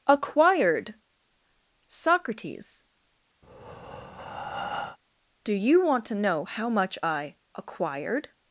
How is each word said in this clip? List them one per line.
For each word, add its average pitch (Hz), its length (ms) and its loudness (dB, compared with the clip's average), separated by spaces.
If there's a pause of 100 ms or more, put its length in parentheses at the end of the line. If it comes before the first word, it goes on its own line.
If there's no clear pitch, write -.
Acquired! 277 880 4 (880)
Socrates; - 1000 -2 (2500)
do 214 100 -2
you 269 320 4
want 247 200 2
to 226 100 -6
know 185 300 0
how 214 260 -6
much 196 320 0
I 151 340 -4 (200)
acquired? 165 760 -4 (200)